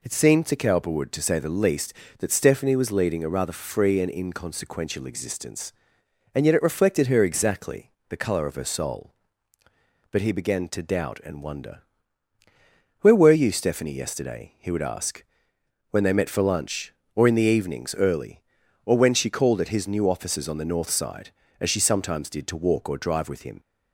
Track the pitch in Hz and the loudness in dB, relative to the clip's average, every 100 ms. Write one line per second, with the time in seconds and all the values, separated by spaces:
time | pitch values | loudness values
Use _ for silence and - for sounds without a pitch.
0 | - - 156 156 160 - 117 90 85 80 | -8 4 6 6 2 -2 2 2 0 -4
1 | 67 - - 82 73 90 104 73 - - | -4 -4 -2 -2 -2 0 0 0 -8 -14
2 | - _ - - 139 135 135 131 123 101 | -20 _ -4 4 4 4 0 0 0 0
3 | 90 82 80 95 87 - - - 101 98 | 0 -2 -4 -2 -4 -8 -6 2 2 2
4 | 90 90 92 - 87 - - - 80 - | 0 -4 -8 -8 -10 -10 -10 -8 -8 -8
5 | 65 60 62 - 60 50 - _ _ _ | -10 -10 -10 -10 -12 -12 -14 _ _ _
6 | _ _ _ 131 151 165 165 - 190 190 | _ _ _ 2 4 4 2 2 2 2
7 | 127 123 95 - 110 95 - - - _ | 2 4 2 2 -2 -2 -10 -12 -16 _
8 | _ - - 92 73 69 64 - 76 50 | _ -8 -4 -2 -2 -6 -8 -6 -6 -6
9 | 50 _ _ _ _ _ _ _ _ _ | -14 _ _ _ _ _ _ _ _ _
10 | _ 101 107 98 90 95 87 - 82 92 | _ -2 0 -2 -2 -2 -2 -8 -4 -4
11 | 71 52 - 73 73 73 58 50 _ _ | -4 -10 -14 -10 -10 -10 -12 -16 _ _
12 | _ _ _ _ _ _ _ _ _ _ | _ _ _ _ _ _ _ _ _ _
13 | 208 226 156 160 123 - 92 78 78 67 | 6 10 8 8 4 2 -4 -4 -8 -8
14 | 62 - 65 58 52 _ - 85 69 50 | -8 -8 -8 -10 -16 _ -6 -4 -4 -6
15 | - - _ _ _ _ _ _ _ 104 | -8 -10 _ _ _ _ _ _ _ 0
16 | 98 98 92 - 98 90 60 - - _ | 2 2 0 2 2 0 -4 -10 -12 _
17 | _ - 120 113 110 113 90 64 64 - | _ 2 4 6 4 2 0 -8 -10 0
18 | 95 80 57 - _ _ _ _ - 120 | 0 0 -6 -18 _ _ _ _ 0 4
19 | 127 123 110 - 127 104 85 107 95 104 | 6 4 -2 0 2 2 0 -2 -2 0
20 | 98 90 85 - 73 78 80 85 80 - | 0 0 -4 -6 -6 -6 -4 -4 -2 -4
21 | 62 50 - _ _ _ - 107 - 104 | -6 -10 -18 _ _ _ -4 0 2 0
22 | 95 80 73 76 69 82 90 71 - 69 | -2 -6 -6 -10 -8 -2 0 0 -2 -6
23 | 87 80 76 67 64 50 _ _ _ | -2 -4 -4 -10 -14 -16 _ _ _